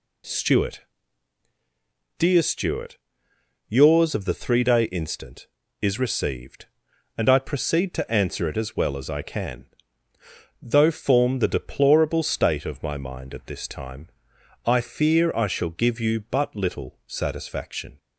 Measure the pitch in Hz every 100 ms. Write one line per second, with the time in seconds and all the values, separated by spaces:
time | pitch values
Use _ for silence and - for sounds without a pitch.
0 | _ _ - - - 127 69 - _ _
1 | _ _ _ _ _ _ _ _ _ _
2 | _ _ 170 175 - - 85 67 50 -
3 | _ _ _ _ _ _ _ 110 151 165
4 | 165 107 92 85 - 120 123 120 117 90
5 | 76 - 65 - - _ _ _ 101 107
6 | 127 - 78 65 64 - - _ _ _
7 | _ - 113 131 - 139 - 165 190 -
8 | - 113 92 - 82 76 110 - 78 69
9 | 73 73 - 107 87 60 62 _ _ _
10 | _ _ - - _ _ 120 143 156 -
11 | - 123 123 131 104 113 - - 139 156
12 | 156 165 156 - 92 76 80 73 76 71
13 | 67 64 65 67 - 69 - - 65 65
14 | 82 _ _ _ _ _ - 123 - -
15 | 156 160 170 - 104 - 85 - 120 117
16 | 113 113 - 131 147 107 92 - 64 _
17 | _ - 78 69 - 76 - - - 67
18 | _